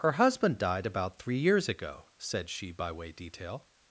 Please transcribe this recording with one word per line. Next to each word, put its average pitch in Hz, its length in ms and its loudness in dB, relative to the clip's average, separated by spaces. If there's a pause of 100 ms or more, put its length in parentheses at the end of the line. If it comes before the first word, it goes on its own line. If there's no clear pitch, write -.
"Her 156 120 4
husband 214 440 4
died 95 300 2
about 95 320 -2
three 127 180 -2
years 180 320 4
ago," 76 360 -6 (120)
said 90 320 -6
she, 92 220 -8
by 85 200 -4
way 82 200 -8
detail. 87 560 -12 (220)